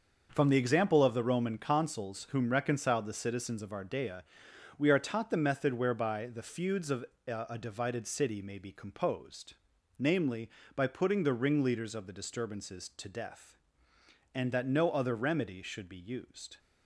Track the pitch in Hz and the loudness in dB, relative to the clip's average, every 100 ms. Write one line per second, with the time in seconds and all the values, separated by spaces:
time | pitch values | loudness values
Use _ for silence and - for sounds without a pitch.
0 | _ _ _ - 143 135 123 156 196 156 | _ _ _ 2 4 4 4 4 6 6
1 | 135 120 120 123 120 110 - 147 135 - | 6 4 2 2 0 -4 0 2 2 -4
2 | 98 98 - 139 120 131 139 143 - 117 | -8 -10 -4 0 2 2 2 0 2 0
3 | 107 - 120 120 - 113 104 101 95 131 | -2 -4 -4 -4 -4 -8 -6 -8 -6 -6
4 | 120 90 - - - - - - 147 139 | -6 -8 -16 -20 -20 -20 -20 2 6 6
5 | - 214 220 190 143 135 147 120 123 117 | 6 -2 0 2 2 2 0 2 0 2
6 | 113 107 120 117 - - 185 196 151 127 | 0 -2 -6 -10 -10 -4 -2 -2 -2 -4
7 | 131 _ - 113 113 117 113 101 120 120 | -4 _ -8 -6 -6 -8 -8 -2 -2 -2
8 | 104 - 139 104 98 98 98 - 101 - | -6 -2 -2 -2 -8 -12 -14 -14 -16 -2
9 | 180 95 - - - - _ _ _ - | -2 -2 -10 -18 -20 -20 _ _ _ 0
10 | 135 185 147 113 113 - - - 135 - | 2 4 2 -2 -8 -16 -10 -2 -2 0
11 | 185 202 147 120 139 147 131 117 113 110 | 0 2 2 2 2 4 2 0 -4 -8
12 | 98 98 - - 113 104 - 92 - - | -10 -12 -8 -6 -6 -8 -10 -12 -14 -14
13 | 98 104 98 - - _ _ _ _ _ | -12 -8 -10 -12 -20 _ _ _ _ _
14 | _ _ _ 131 127 127 131 139 170 143 | _ _ _ -2 0 0 2 2 4 2
15 | 127 117 131 165 101 92 - - 90 92 | 0 0 0 0 -2 -6 -10 -12 -12 -14
16 | 92 123 - - - - _ _ | -10 -10 -10 -18 -18 -18 _ _